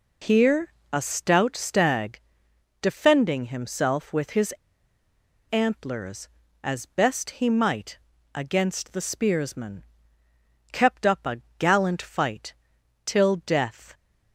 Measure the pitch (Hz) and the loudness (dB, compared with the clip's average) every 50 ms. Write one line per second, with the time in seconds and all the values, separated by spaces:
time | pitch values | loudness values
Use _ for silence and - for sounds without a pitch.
0 | _ _ _ _ - - 214 220 240 262 285 311 339 - _ _ _ _ - 143 | _ _ _ _ -2 2 4 4 6 4 2 0 -4 -8 _ _ _ _ -6 -6
1 | - - - - _ - 175 175 196 - - - - - - 202 175 156 131 113 | -4 -4 -8 -6 _ 2 4 4 4 2 -2 -8 -10 -2 0 2 2 2 2 -2
2 | 107 110 117 - _ _ _ _ _ _ _ _ _ _ _ _ - 190 - - | -4 -8 -12 -18 _ _ _ _ _ _ _ _ _ _ _ _ -4 -4 -4 4
3 | - 302 302 285 240 170 147 131 123 120 135 123 123 - - - 151 131 135 147 | 4 6 6 6 4 0 -2 -4 -4 -6 -8 -8 -8 -8 -4 -2 0 0 0 -2
4 | - - - 156 147 - - 214 214 - - _ _ _ _ _ _ _ _ _ | -4 -4 -4 -4 -4 -2 -2 -2 -2 -2 -6 _ _ _ _ _ _ _ _ _
5 | _ _ _ _ _ _ _ _ _ _ - 220 220 226 220 _ - 131 127 113 | _ _ _ _ _ _ _ _ _ _ -2 0 0 0 -2 _ -8 -8 -8 -6
6 | 98 95 98 - - _ _ _ _ _ _ _ - 131 135 123 - _ _ - | -8 -10 -12 -14 -18 _ _ _ _ _ _ _ -6 -6 -6 -6 -8 _ _ 2
7 | 202 254 262 - - - - - 254 240 226 226 233 196 135 107 - - - _ | 2 2 2 -2 -12 -12 -6 -2 0 0 2 2 2 0 -2 -4 -8 -16 -20 _
8 | _ _ _ _ _ _ _ 143 139 135 - 185 190 185 - - - - - 190 | _ _ _ _ _ _ _ -10 -8 -2 0 0 0 0 -4 -6 -12 -8 -10 -8
9 | - - - _ 226 214 180 160 147 131 - 131 117 104 98 95 - _ _ _ | -8 -8 -6 _ -2 0 0 0 -4 -6 -8 -12 -12 -12 -12 -16 -18 _ _ _
10 | _ _ _ _ _ _ _ _ _ _ _ _ _ _ - - 247 254 _ _ | _ _ _ _ _ _ _ _ _ _ _ _ _ _ 0 2 2 2 _ _
11 | - 196 196 - - 135 120 117 _ _ _ _ - 170 190 202 190 185 180 170 | 0 0 0 0 -4 -8 -8 -8 _ _ _ _ 2 4 4 4 2 0 -2 -4
12 | - - - - 151 127 107 - - - _ _ _ _ _ _ _ _ _ _ | -8 -8 -2 -2 -2 -2 -2 -8 -16 -20 _ _ _ _ _ _ _ _ _ _
13 | _ - - 208 196 196 196 175 _ - 165 143 127 110 - - - - - _ | _ -2 2 4 4 4 2 -2 _ -2 0 0 0 -2 -6 -16 -20 -20 -20 _
14 | _ _ _ _ _ _ | _ _ _ _ _ _